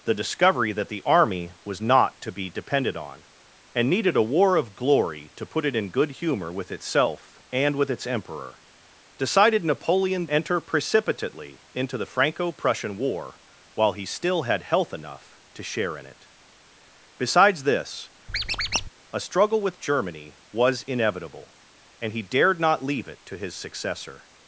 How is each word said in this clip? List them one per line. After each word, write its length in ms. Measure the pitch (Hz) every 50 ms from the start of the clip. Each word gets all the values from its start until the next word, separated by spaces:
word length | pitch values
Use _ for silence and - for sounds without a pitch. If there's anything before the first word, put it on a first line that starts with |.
| _
The 100 | 117 110
discovery 560 | 101 104 - - - 175 185 170 131 117 107 101
that 160 | 104 98 -
the 140 | 107 101 -
army 480 | 135 151 175 160 113 95 90 87 85 87 - -
was 200 | 101 98 90
not 400 | 110 117 131 131 110 - - -
to 100 | - 117
be 180 | 92 101 95 92
depended 460 | - 107 - - 143 139 131 107 87
on, 300 | 82 76 71 67 73 - - - - - - _ - _ - -
and 140 | 123 120 127
needed 260 | 170 220 - 185 135
a 80 | 120 110
war 320 | 110 131 165 196 190 180
of 180 | 165 139 107 98
glory 600 | - 120 139 143 127 98 85 78 76 73 76 -
to 100 | - -
put 200 | - - 156 147
it 100 | 147 123
in 140 | 113 104 95
good 220 | 85 123 151 151
humor 420 | 135 - 175 165 139 101 87 82 87
with 180 | 98 92 -
itself 720 | 92 82 - - - 147 131 85 78 - - - - - - _
and 240 | - 127 139 147 147
with 160 | 139 143 131
its 160 | 127 - -
emperor, 560 | 123 127 113 95 - 82 73 65 64 - - - - - - - - - - _ _ -
decided 480 | - 135 - - 196 208 226 220 214 175
Napoleon 640 | 156 139 - - - 180 190 190 185 185 180 175 147
enter 300 | 147 156 160 - 180 170
precipitately 1040 | - - - 151 - - - 220 208 - 143 - 110 90 - 80 76 71 69 - - -
into 240 | - 127 131 123 -
the 100 | 113 101
Franco 440 | - - 127 131 156 - - 175 175
Prussian 460 | 160 - - 131 123 - - 107 101
war 420 | 95 127 135 98 82 71 67 - - - - - - - - -
while 180 | - 110 104
he 120 | 90 101 98
still 380 | - - - - 180 185 175
had 180 | 135 117 107 95
health 320 | - - 160 185 185 -
enough 460 | 98 80 76 73 69 - - - - - - - -
to 80 | -
share 340 | 98 - - 113 101 87 78
in 80 | 73 67
it. 220 | 67 65 _ - - - _ _ - _ _ _ _ _ - _ - - - - - -
Besides 460 | - 127 117 - 170 196 208 190 151
this, 480 | 135 139 123 87 76 - - - - - - - - - - - - - - - - - - - - - _ _ - -
a 60 | - 107
struggle 420 | - - - 180 208 214 220 220
with 200 | 202 190 - -
Germany 560 | - - 143 135 107 90 80 78 76 76 - - - -
was 320 | - 110 120 131 131 120 -
inevitable, 720 | - 131 123 113 107 90 90 85 76 73 69 - - - - _ _ - - - - - _
and 120 | 117 110
he 100 | 107 117
dared 380 | 104 90 127 135 165 190 185 165
not 240 | 165 160 160 - 135
leave 240 | 139 147 123 95 85
it 180 | 76 - -
to 100 | - 98
his 200 | 87 98 90 -
successor. 720 | - - 82 - - - 98 87 - - 71 69 67 - _ _ _ -